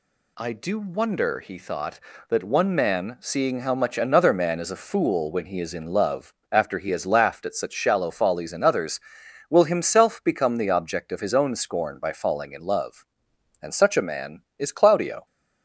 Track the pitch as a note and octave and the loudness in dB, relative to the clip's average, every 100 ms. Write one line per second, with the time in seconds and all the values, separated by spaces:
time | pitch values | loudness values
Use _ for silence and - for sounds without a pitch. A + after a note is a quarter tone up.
0 | _ _ _ - A#2+ A2+ E3 G#3+ G3+ F3 | _ _ _ -8 -8 -6 -6 -6 -6 -4
1 | A3+ E3 F2+ C2 - F#2 - D#2+ D#2+ - | -2 0 0 -2 -8 -14 -8 -6 -6 -8
2 | - - - A2+ G2 C#3 G3 F3 A#2 F#2 | -20 -20 -2 -2 2 0 2 2 2 0
3 | G2 B2+ - C#3 C3+ B2+ C3 C3 B2 - | -4 -10 -6 -2 -2 -2 -2 0 -2 -2
4 | A#2+ D3+ E3+ G2 E2+ E2 E2+ F#2 - G3+ | 2 4 4 2 0 -2 -6 -10 -4 0
5 | D3 F2+ D#2 F2 E2 F#2+ E2+ E2+ D#2+ F#2+ | 0 0 0 -4 -4 -6 -6 -6 -2 2
6 | E2 C2+ - _ _ G#2+ G#2 F#2 F#2+ E2+ | 2 -2 -10 _ _ 2 2 -4 -4 -4
7 | F#2 A2+ G#2+ - - - F#2 - B2 G#2 | 2 4 4 0 -12 -10 -10 -4 0 0
8 | F2 - G#2 F2 E2+ E2 C#3+ A#2 D#2 - | -2 0 0 0 -4 0 0 0 -6 -10
9 | - - - - _ E3 D#3 F3 E3 A3 | -14 -20 -20 -20 _ 4 4 0 4 6
10 | A3+ - - E3 B2+ A#2 G2+ F2 E2 F2+ | 4 2 -4 0 0 2 2 0 0 -8
11 | - F2 G2+ B2 C#3+ A2+ - F2 D#2 C#2 | -6 -8 0 0 0 -4 -4 -4 -4 -4
12 | D#2+ - G2 D2 C#2+ C#2 F2 G2+ B1 _ | -6 -2 -2 -2 -6 -10 -2 -2 -4 _
13 | _ _ _ _ _ _ D2+ - G3+ D#3 | _ _ _ _ _ _ -10 2 2 2
14 | F2+ C#2+ C#2 - _ _ C#3+ - G#3 F#3+ | -2 -8 -10 -14 _ _ -8 4 6 6
15 | C#2+ - _ _ _ _ | 0 -8 _ _ _ _